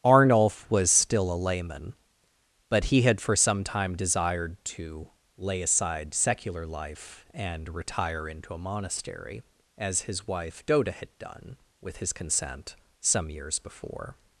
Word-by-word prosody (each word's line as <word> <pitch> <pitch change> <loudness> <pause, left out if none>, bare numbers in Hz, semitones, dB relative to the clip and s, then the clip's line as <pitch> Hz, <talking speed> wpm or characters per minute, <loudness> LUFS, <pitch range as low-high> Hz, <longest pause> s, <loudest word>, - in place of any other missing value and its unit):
Arnulf 125 -7 +7
was 95 -5 +3
still 95 -1 +6
a 85 - -3
layman, 90 -4 -5 0.8
but - - +2
he 130 -2 +4
had 115 -6 +4
for 110 - 0
some 100 -2 +5
time 100 -2 -3
desired 85 -1 -1
to 80 -1 -10 0.3
lay 95 -1 -5
aside 80 -4 +1
secular 80 -1 0
life 75 -1 -12
and 85 -3 -8
retire 80 -1 -5
into 80 +1 -12
a - - -12
monastery, 95 +1 -8 0.3
as 95 -2 -1
his 100 -1 -7
wife 85 -4 -8
Doda 150 -3 +2
had - - -15
done, - - -16 0.2
with - - -12
his - - -3
consent, - - -3 0.2
some 80 - +2
years 75 0 -4
before. - - -14
90 Hz, 140 wpm, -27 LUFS, 80-100 Hz, 0.8 s, Arnulf